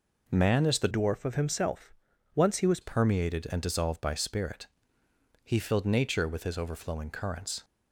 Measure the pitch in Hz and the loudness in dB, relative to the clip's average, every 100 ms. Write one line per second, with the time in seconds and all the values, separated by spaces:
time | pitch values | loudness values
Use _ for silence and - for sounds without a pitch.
0 | _ _ _ 95 92 123 156 131 95 107 | _ _ _ 4 4 4 2 2 0 2
1 | 104 101 135 123 147 - 92 - - - | 0 0 -2 -2 -2 -2 -4 -4 -14 -20
2 | _ _ _ - 185 - 185 175 - - | _ _ _ 2 2 4 0 0 -2 2
3 | 113 98 85 82 - 87 87 - 82 82 | 4 4 2 -2 -2 -2 -2 0 0 0
4 | 76 78 - 104 90 - - _ _ _ | -4 -4 -4 -4 -4 -8 -16 _ _ _
5 | _ _ _ _ - 117 - 107 101 110 | _ _ _ _ -2 -2 2 0 2 0
6 | 131 - 80 82 92 85 85 80 - 80 | 2 0 -2 -2 -4 -4 -6 -6 -6 -6
7 | 78 - 101 82 98 - - _ _ | -8 -6 -6 -6 -8 -10 -12 _ _